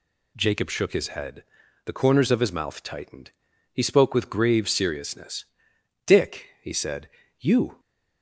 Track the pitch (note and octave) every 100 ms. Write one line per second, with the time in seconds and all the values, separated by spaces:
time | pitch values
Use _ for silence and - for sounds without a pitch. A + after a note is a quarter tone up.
0 | _ _ _ - G#2+ G#2 E2 - F#2+ E2+
1 | - - C#2 C2+ _ _ _ _ - -
2 | C3 C#3 B2 A#2 A#2 F2 D2 - - D2
3 | - C2 B1+ _ _ _ _ - B2 C#3+
4 | C3+ B2+ - G2 A#2 A#2 G#2 - F#2+ D2
5 | C#2+ - - - - _ _ _ _ _
6 | - G3 - - - _ - - - D2
7 | - _ _ _ C3+ A#3+ - - _ _
8 | _ _